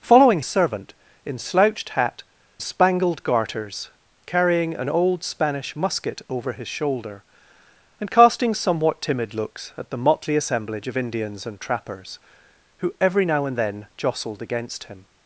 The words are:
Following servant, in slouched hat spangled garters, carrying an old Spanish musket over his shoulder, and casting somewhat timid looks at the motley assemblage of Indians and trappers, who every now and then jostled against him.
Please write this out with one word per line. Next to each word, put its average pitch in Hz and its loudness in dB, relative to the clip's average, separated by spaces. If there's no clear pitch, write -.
Following 240 8
servant, 131 -2
in 131 -6
slouched 208 2
hat - -2
spangled 180 2
garters, 110 -2
carrying 170 2
an 127 -4
old 175 0
Spanish 143 -4
musket 151 -4
over 127 -4
his 113 -10
shoulder, 110 -6
and 202 -6
casting 233 6
somewhat 160 0
timid 117 -2
looks - -8
at - -12
the 135 -6
motley 151 2
assemblage 107 -4
of 123 -6
Indians 110 -4
and 104 -10
trappers, 101 -8
who 180 -4
every 190 2
now 147 0
and 131 -4
then 104 -2
jostled 117 -4
against 117 -6
him. 98 -18